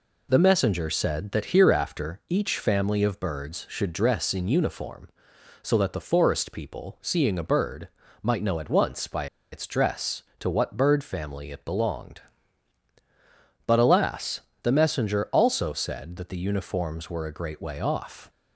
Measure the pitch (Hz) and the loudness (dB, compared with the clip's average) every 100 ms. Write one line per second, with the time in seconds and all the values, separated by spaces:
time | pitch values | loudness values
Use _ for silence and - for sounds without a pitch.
0 | _ _ - 131 185 190 117 90 80 - | _ _ 2 6 6 6 2 2 -2 -2
1 | 78 76 101 110 - 185 180 78 73 - | -2 -2 -2 -4 2 6 6 6 0 -6
2 | 76 90 _ 185 202 - - 98 98 104 | -8 -8 _ -2 0 -2 2 2 2 2
3 | 104 95 82 71 73 82 - - 95 82 | 0 0 -4 -4 -8 -10 -12 -4 -4 0
4 | 117 117 - 95 90 151 143 - - - | 0 0 -2 -2 0 0 0 -4 -10 -10
5 | - _ _ _ - - - 110 95 92 | -20 _ _ _ -20 -16 0 2 2 -2
6 | - 175 143 80 - - 73 58 73 - | 0 4 4 2 -4 -8 -10 -10 -12 -10
7 | - 175 131 90 82 147 67 69 98 _ | -4 0 2 0 0 0 0 -8 -14 _
8 | - - 113 110 101 82 78 165 73 64 | -20 -4 -2 0 0 -2 0 0 0 -4
9 | - - 71 _ _ - - 131 131 - | -6 -6 -6 _ _ -16 -6 0 0 -2
10 | - - _ _ - 87 123 110 139 147 | -8 -8 _ _ -2 0 -2 2 2 2
11 | - 90 76 69 73 71 - 95 113 64 | 0 -6 -6 -8 -10 -8 -4 0 0 -2
12 | 50 - - _ _ _ _ _ _ _ | -10 -18 -20 _ _ _ _ _ _ _
13 | _ _ _ _ _ _ - 117 123 185 | _ _ _ _ _ _ 2 4 6 6
14 | 78 - - - _ _ 120 143 156 - | 4 -4 -10 -10 _ _ 0 2 2 2
15 | 107 101 - - 247 - 82 - - 64 | 0 0 2 2 2 2 -2 -4 -6 -6
16 | 78 87 90 92 95 101 - 92 85 80 | -8 -10 -6 -4 -2 -2 -2 -2 -2 -4
17 | - 85 78 76 80 76 80 71 117 156 | -6 -6 -6 -6 -8 -6 -8 -4 -4 -4
18 | - - - _ _ | -8 -18 -20 _ _